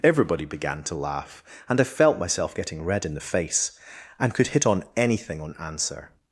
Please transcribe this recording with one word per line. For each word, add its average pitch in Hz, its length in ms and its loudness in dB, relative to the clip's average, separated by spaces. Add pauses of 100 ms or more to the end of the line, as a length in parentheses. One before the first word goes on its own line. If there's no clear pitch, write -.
"Everybody 90 420 4
began 73 380 -6
to 85 120 -6
laugh, 71 480 -6 (260)
and 123 100 4
I 131 40 6
felt 156 340 4
myself 90 380 -2
getting 80 280 -6
red 98 220 0
in 78 80 -4
the 73 80 -6
face, - 540 -2 (460)
and 123 140 2
could 127 160 4
hit - 160 2
on 98 200 4 (100)
anything 113 460 0
on 76 180 -10
answer. - 520 -8 (200)